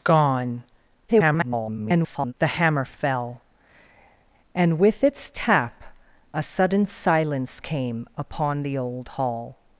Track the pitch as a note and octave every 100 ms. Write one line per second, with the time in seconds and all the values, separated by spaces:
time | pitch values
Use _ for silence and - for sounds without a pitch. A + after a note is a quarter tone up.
0 | - D#3+ C#3+ C3 B2 A#2+ - _ _ _
1 | _ A3+ D#3+ D#3 B2 A#2+ A2 A2 G#2+ C3
2 | E3 - B2+ - D#3+ - E3 D3 C3 -
3 | C#3+ B2+ A#2+ A#2+ _ _ _ _ _ _
4 | _ _ _ _ _ F3 E3+ D#3+ G3+ G#3+
5 | C#4 - - - - F3+ A#2 - - -
6 | _ _ _ C#3+ - - F#3 G3 G3 -
7 | F#3+ D#3+ D#3 C#3 B2+ - - D3+ B2 A#2
8 | A#2 - - - D3 C#3+ C#3+ C#3 B2 B2
9 | B2 - C3 A#2 A#2 B2+ _